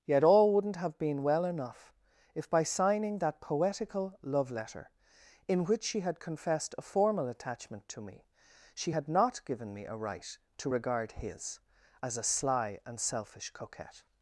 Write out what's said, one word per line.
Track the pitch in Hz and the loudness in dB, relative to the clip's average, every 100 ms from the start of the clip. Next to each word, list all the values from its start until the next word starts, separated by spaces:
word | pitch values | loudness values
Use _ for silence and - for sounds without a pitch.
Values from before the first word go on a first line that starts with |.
Yet | - 139 | 4 6
all | 156 208 208 | 10 10 8
wouldn't | 202 202 180 | 6 2 -4
have | 175 - | -6 -2
been | 156 143 | -2 0
well | 143 156 | 2 2
enough, | 180 170 123 - - _ _ _ _ | 2 -2 -6 -10 -20 _ _ _ _
if | - - | -10 0
by | 165 | 2
signing | 156 - 190 208 214 208 | 2 2 2 2 -2 -2
that | 160 - | -2 -4
poetical | - 147 185 202 220 202 190 190 | -4 0 0 0 -6 -4 -6 -8
love | 135 143 127 | -2 0 0
letter, | 117 110 - - _ _ - - - - | -6 -8 -12 -16 _ _ -20 -20 -14 -2
in | 185 | 0
which | 175 220 | 2 0
she | - 214 | 0 -2
had | 180 165 | -4 -6
confessed | - 156 - 156 - - | -8 -6 -2 -2 -2 -10
a | |
formal | - 196 214 202 127 | -4 2 2 2 -2
attachment | 117 - 117 - 104 - | -6 -10 -10 -10 -14 -12
to | - | -14
me, | 104 - _ _ _ - - | -14 -16 _ _ _ -20 -18
she | - - | -6 -4
had | 156 143 | -2 0
not | 170 247 - | 2 2 0
given | - 117 110 | -6 -6 -6
me | 101 | -8
a | - 110 | -8 -6
right | 107 92 - - _ - | -6 -6 -10 -16 _ -8
to | 143 | -2
regard | 123 127 120 110 | -2 0 -2 -4
his | - 107 - - - _ _ _ _ | -8 -10 -8 -12 -14 _ _ _ _
as | 127 117 | -8 -4
a | |
sly | 107 - 139 127 110 101 | -2 0 2 2 0 -6
and | - 117 | -12 -6
selfish | - 120 104 98 - | -4 -4 -6 -12 -14
coquette. | - 113 - 82 - _ _ | -12 -14 -12 -16 -16 _ _